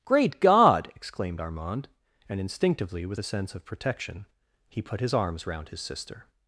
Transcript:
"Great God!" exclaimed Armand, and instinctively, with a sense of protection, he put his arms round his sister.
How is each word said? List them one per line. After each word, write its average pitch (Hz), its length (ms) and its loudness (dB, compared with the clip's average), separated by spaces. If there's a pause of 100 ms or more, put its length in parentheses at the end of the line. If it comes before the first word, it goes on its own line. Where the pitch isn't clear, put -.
"Great 262 340 4
God!" 185 560 6
exclaimed 85 460 -6
Armand, 82 500 -6 (400)
and 98 100 -4
instinctively, 95 680 -2
with 101 160 -6
a 107 40 -6
sense 98 320 -6
of 101 100 -12
protection, - 640 -8 (420)
he - 140 -6
put - 180 -8
his 123 140 -2
arms 90 320 -2
round 80 220 -8
his - 120 -14
sister. - 460 -14 (220)